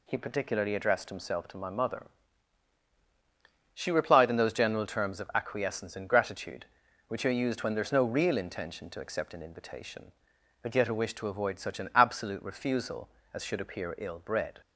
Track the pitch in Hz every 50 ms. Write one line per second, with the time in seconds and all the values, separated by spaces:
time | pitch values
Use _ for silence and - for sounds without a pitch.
0 | _ - - 120 - 127 - 143 131 - 120 107 101 104 104 98 - 107 98 -
1 | - - 98 92 - - 95 85 - - - 95 95 92 95 113 127 113 - -
2 | - - _ _ _ _ _ _ _ _ _ _ _ _ _ _ _ _ _ _
3 | _ _ _ _ _ _ _ _ _ - _ _ _ _ _ - - 185 170 160
4 | - - 160 135 127 120 117 117 113 110 104 - 117 110 110 110 107 - - 113
5 | 101 98 95 104 101 - - 110 - - - 107 98 95 - - 101 87 - 98
6 | 95 95 120 120 113 - 101 - - - - 123 - _ _ _ _ _ _ _
7 | _ _ 113 117 - 131 127 123 123 120 110 - - 110 110 107 104 - 143 139
8 | 127 117 117 143 170 180 147 110 90 90 - - 87 82 85 - 85 85 - -
9 | - - - - 78 - - 85 78 82 82 85 - - - 64 - - - -
10 | - 95 _ _ _ _ _ _ _ _ _ _ - 120 113 131 120 117 113 107
11 | 113 107 - - 113 104 95 101 101 98 95 - - 104 - - 98 - - 117
12 | 123 117 - - - 101 98 - - 95 - - - 143 131 123 110 - - 58
13 | - - _ - _ _ - 90 - - - 87 82 - - 104 90 85 - -
14 | 104 92 85 85 90 - 110 107 85 - - - - _ _